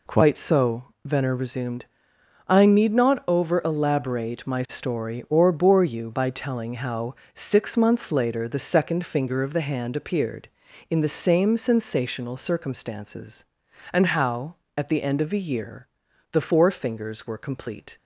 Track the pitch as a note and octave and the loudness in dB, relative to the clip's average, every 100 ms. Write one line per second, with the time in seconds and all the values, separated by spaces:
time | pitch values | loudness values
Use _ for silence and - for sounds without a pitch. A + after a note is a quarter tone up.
0 | - - D3+ - - D3 B2 A#2 B2+ _ | 0 4 4 4 0 2 2 -2 -10 _
1 | C#3 C#3+ C3 B2+ B2+ C3 B2 A#2+ - _ | -4 0 0 -2 -4 -4 -6 -6 -12 _
2 | _ _ _ _ - F#3+ G3+ G3+ G#3+ A3+ | _ _ _ _ 2 6 8 6 4 4
3 | B3 C#4 - F3 E3 F3 E3+ D3+ D3 C#3+ | 2 2 0 0 2 0 0 0 0 0
4 | C3 B2 A2+ A#2+ - B2+ B2+ - C3 A#2 | 0 -4 -4 -6 -6 -4 -4 -6 -4 -4
5 | A2+ A#2 - D#3 F3+ D3+ F3+ F#3+ F3 A2+ | -4 -8 0 4 4 4 4 6 4 -2
6 | A2+ A2+ C3 C3 C#3 B2+ A2+ A#2+ B2+ A2+ | -6 -2 -2 -2 -6 -6 -6 -6 -4 -4
7 | A#2 - - - - G3+ - - A3+ A#3 | -6 -10 -18 -12 2 2 2 2 2 2
8 | - D3 A#2 A#2 A#2 C#3 - E3 - E3+ | 0 0 0 -2 -4 -4 2 2 2 -4
9 | E3+ D3 C3 C3 C3+ E3 C#3+ C3+ A#2+ C#3 | -2 -2 -2 -2 -2 -4 -4 -4 -4 -6
10 | - E3+ A2+ A2 - _ _ - _ D#3+ | -4 -2 -2 -6 -16 _ _ -20 _ 0
11 | D3+ - - E3+ G3+ A3+ - A#3 - - | 0 0 2 4 2 0 2 2 2 -2
12 | B2 - A#2+ B2+ - E3+ C#3 B2 - G#2+ | -2 -6 -8 -8 -4 -2 -4 -6 -8 -8
13 | G#2+ A#2 A2 - _ _ _ _ - F3+ | -10 -14 -14 -20 _ _ _ _ -4 0
14 | F3+ D#3 B2+ A#2+ D3 - _ - C#3+ D#3 | 2 2 0 -2 -8 -14 _ -6 -2 -2
15 | C#3 C#3 D#3 G3+ F3+ A#2+ G#2+ G#2+ _ _ | 0 0 0 -2 -2 -4 -6 -14 _ _
16 | _ _ _ D#3 - D#3+ F3+ F#3 B2+ A2 | _ _ _ -2 2 4 4 2 -6 -6
17 | A2 A2 - A2 - C3 - G#2 - - | -8 -8 -10 -10 -8 -8 -8 -12 -16 -20